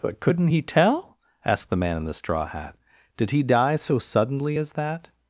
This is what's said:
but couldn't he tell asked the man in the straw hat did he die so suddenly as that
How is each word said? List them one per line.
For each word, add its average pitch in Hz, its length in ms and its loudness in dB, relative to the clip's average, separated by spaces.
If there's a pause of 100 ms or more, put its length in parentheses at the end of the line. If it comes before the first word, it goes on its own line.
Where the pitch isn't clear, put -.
but - 180 -6
couldn't 175 300 2
he 160 140 2
tell 220 560 2 (260)
asked - 260 0
the 92 60 0
man 87 200 0
in 78 80 -4
the 78 100 -6
straw 80 320 -4
hat 76 300 -12 (400)
did 107 160 -2
he 147 100 2
die 127 340 2
so 147 220 0
suddenly 139 600 0
as 151 160 -6
that 156 360 -6 (200)